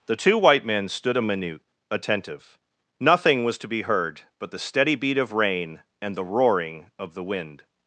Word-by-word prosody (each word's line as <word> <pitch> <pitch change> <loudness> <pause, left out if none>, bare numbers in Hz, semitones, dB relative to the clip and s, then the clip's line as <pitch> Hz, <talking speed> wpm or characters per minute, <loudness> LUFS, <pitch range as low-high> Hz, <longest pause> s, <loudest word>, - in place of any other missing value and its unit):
The 115 - 0
two 190 - +4
white 145 -9 +6
men 105 -3 -2
stood 125 +7 -2
a - - +2
minute 95 -7 -4 0.3
attentive. - - -5 0.4
Nothing 150 -5 +5
was 115 -1 -2
to - - -13
be 115 0 -3
heard 95 - -2 0.2
but - - -11
the - - -11
steady 140 +3 +2
beat 135 -1 -1
of 125 -5 -1
rain 90 -7 -1 0.2
and 100 -1 -7
the 95 - -6
roaring 85 -8 0
of 95 -3 -11
the 95 - -9
wind. 85 -7 -8
105 Hz, 190 wpm, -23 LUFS, 90-130 Hz, 0.4 s, white